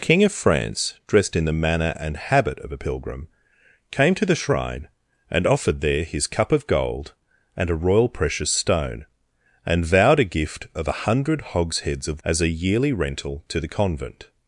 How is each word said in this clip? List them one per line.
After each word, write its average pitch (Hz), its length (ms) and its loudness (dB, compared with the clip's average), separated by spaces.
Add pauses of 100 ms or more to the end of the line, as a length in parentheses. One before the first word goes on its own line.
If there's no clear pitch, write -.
King 175 220 4
of 202 80 4
France, 60 640 0 (100)
dressed - 300 2
in 82 100 2
the 78 80 0
manner 80 440 0
and 78 200 -6
habit 123 420 0
of - 120 -12
a 71 60 -8
pilgrim, 65 520 -8 (640)
came 160 240 2
to 208 100 0
the 180 120 2
shrine 64 500 -2 (420)
and 87 160 0
offered 90 360 2
there 73 240 0
his - 240 -4
cup - 240 0
of 151 160 0
gold 67 460 -2 (420)
and 87 120 -2
a 85 60 0
royal 95 340 4
precious - 420 -2
stone, 71 560 -2 (600)
and 85 180 2
vowed 104 360 6
a 117 40 4
gift 82 480 -4
of 80 140 -6
a - 160 -4
hundred 139 380 0
hogsheads 80 680 -4
of 76 180 -6
as 82 180 0
a 82 60 4
yearly 95 440 0
rental 71 560 -4
to - 120 -4
the 80 80 -6
convent. 73 600 -4 (200)